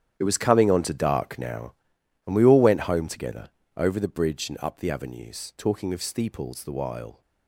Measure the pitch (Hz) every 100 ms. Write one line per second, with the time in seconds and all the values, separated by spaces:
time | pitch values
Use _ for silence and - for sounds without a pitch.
0 | _ _ 95 - - 117 107 90 85 73
1 | 76 69 - - 62 57 60 _ _ _
2 | _ _ - 101 123 135 120 98 - 85
3 | 80 - 64 55 53 _ _ - 92 98
4 | 98 82 80 73 - 73 73 _ 90 69
5 | 65 60 57 - - - 110 104 95 90
6 | - - 117 - 65 - - 69 65 60
7 | 57 - _ _